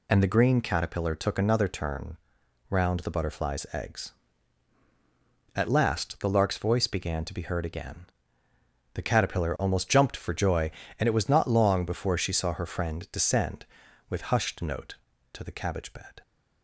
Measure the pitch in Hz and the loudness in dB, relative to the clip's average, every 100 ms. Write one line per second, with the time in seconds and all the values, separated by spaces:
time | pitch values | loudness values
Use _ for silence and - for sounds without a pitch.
0 | - 101 95 107 127 127 - 87 85 87 | 4 4 6 6 6 4 2 -2 0 -2
1 | 82 78 - 98 101 110 98 - 73 69 | -2 0 -2 0 2 2 2 -2 -6 -4
2 | 73 80 _ _ _ _ _ 95 90 90 | -8 -14 _ _ _ _ _ 0 2 0
3 | - 85 78 - 73 71 - 73 50 - | -2 -2 -4 -2 -4 -4 -6 -8 -8 -12
4 | - _ _ _ _ _ _ _ _ _ | -16 _ _ _ _ _ _ _ _ _
5 | _ _ _ _ _ - 98 143 107 71 | _ _ _ _ _ -4 0 2 2 -2
6 | - - 101 98 98 - 107 123 - 92 | -8 -4 0 2 2 0 0 0 0 -4
7 | 87 80 80 - 87 87 85 80 67 80 | -4 -4 -4 -8 -4 -4 -4 -8 -10 -14
8 | 87 _ _ _ _ _ _ _ _ - | -20 _ _ _ _ _ _ _ _ -8
9 | - 113 95 95 85 - 95 92 - 135 | 2 4 4 0 -2 0 0 0 4 4
10 | 139 - - 85 98 85 80 - - - | 4 0 -6 0 2 2 0 -6 -20 -2
11 | 113 110 101 147 - 113 107 92 87 87 | 2 2 4 2 4 4 4 4 0 -2
12 | 98 87 - 92 90 80 85 - 85 80 | 0 0 0 -2 -2 -4 -6 -4 -4 -4
13 | 92 - - 117 90 - - - - _ | -8 -4 0 0 0 -6 -16 -20 -20 _
14 | _ 90 - 120 - - 82 67 - - | _ -8 0 0 0 -6 -6 -6 -8 -20
15 | _ _ _ - - - 90 80 - - | _ _ _ -14 -12 -6 -6 -6 -10 -18
16 | - - _ _ _ _ | -20 -20 _ _ _ _